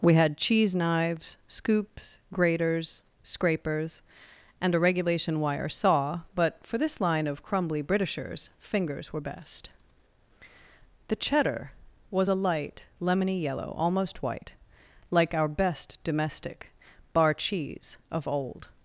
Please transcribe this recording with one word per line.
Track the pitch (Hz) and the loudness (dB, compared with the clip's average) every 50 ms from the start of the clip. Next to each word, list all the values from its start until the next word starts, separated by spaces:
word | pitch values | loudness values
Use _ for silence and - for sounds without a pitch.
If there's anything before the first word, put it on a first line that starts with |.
| - | 8
We | 170 160 | 8 8
had | 160 165 151 147 | 8 6 4 2
cheese | - - - 226 220 220 202 180 | -2 0 2 4 4 4 4 2
knives, | 180 170 170 165 165 165 165 170 160 - - - _ _ | 0 0 2 2 2 0 0 -2 -2 -4 -6 -6 _ _
scoops, | - - - - - 214 214 202 - _ - - - - - _ _ | -6 -6 -4 0 2 2 2 0 -4 _ -12 -12 -12 -14 -18 _ _
graters, | - - 180 170 165 165 165 165 165 165 160 - - - _ _ _ _ | 0 2 2 2 2 2 0 0 0 0 -2 -4 -4 -6 _ _ _ _
scrapers | - - - - - 170 160 160 _ 160 156 156 160 165 - - _ _ - - - - - - - - _ _ | -6 -6 -4 0 0 0 0 0 _ -4 -2 -2 -4 -6 -8 -12 _ _ -20 -20 -20 -20 -20 -20 -20 -20 _ _
and | 180 180 175 | 0 2 2
a | 165 | 4
regulation | 170 180 185 180 170 175 170 165 - 170 156 156 | 4 2 2 2 0 0 0 0 0 -2 0 0
wire | 151 147 143 143 131 151 | 0 0 -2 -2 -4 -4
saw, | - - - 196 165 143 139 143 165 170 - - _ | -2 2 4 4 4 4 2 -2 -4 -8 -10 -8 _
but | 180 170 156 - _ | 0 0 0 0 _
for | - - - | -12 -8 -2
this | 226 294 311 - - | -2 -2 -2 -2 0
line | 202 175 160 156 151 | 0 2 2 2 0
of | 147 143 - | -2 -4 -6
crumbly | - - 208 190 180 156 156 151 | -6 -4 -2 -2 0 0 -2 -4
Britishers | 143 - 190 208 196 - - - 131 87 - - - - _ _ | -2 0 0 0 0 -2 -4 -8 -8 -6 -6 -6 -6 -6 _ _
fingers | - - - 202 180 151 143 - - - | -10 -4 -2 -2 -2 -2 -4 -8 -10 -8
were | - 156 | -8 -6
best. | 143 139 - - 165 - - - - - - _ _ _ _ _ _ _ _ _ _ _ _ _ - - - - - - - - - _ _ _ _ | -6 -6 -10 -10 -12 -10 -10 -10 -10 -12 -20 _ _ _ _ _ _ _ _ _ _ _ _ _ -20 -20 -20 -20 -20 -20 -20 -20 -20 _ _ _ _
The | - 220 | -6 -4
Cheddar | - - - 277 302 254 156 120 - - - - - - - _ _ _ - | -2 0 2 2 2 2 2 -2 -4 -8 -12 -18 -20 -20 -20 _ _ _ -2
was | 202 185 190 | 0 2 2
a | 190 196 | 2 2
light, | 190 190 185 165 151 143 - - - - - _ _ | 2 2 0 0 -2 -4 -6 -10 -16 -20 -20 _ _
lemony | 175 175 180 190 190 190 190 185 | 0 0 2 2 2 0 0 -2
yellow, | 160 139 135 - - - - | -2 -4 -4 -4 -6 -8 -4
almost | - 170 175 185 190 190 175 - - | -2 0 2 2 0 -2 -2 -6 -6
white, | - 123 113 - - - - _ - _ - - - - - - - - | -6 -6 -6 -6 -10 -16 -18 _ -20 _ -20 -20 -20 -20 -20 -20 -10 2
like | 175 170 170 160 - | 4 4 4 4 2
our | 160 156 | 0 0
best | 151 151 - 196 185 151 - - - - - _ | 0 0 0 0 0 0 -2 -8 -12 -14 -8 _
domestic | 165 151 156 156 156 - - - - - - - - _ _ - - - - - _ _ | -2 -2 0 -2 -2 -4 -6 -8 -10 -12 -12 -18 -20 _ _ -20 -20 -20 -20 -20 _ _
"bar | 165 160 156 151 | 4 4 4 2
cheese" | - - - 208 180 147 - - - - - - - _ _ | 0 -2 -2 -2 -2 -4 -6 -8 -12 -10 -12 -12 -14 _ _
of | - 165 143 | -6 -6 -4
old. | - 135 143 135 123 - - - - - _ | -2 -4 -4 -4 -6 -10 -14 -18 -20 -20 _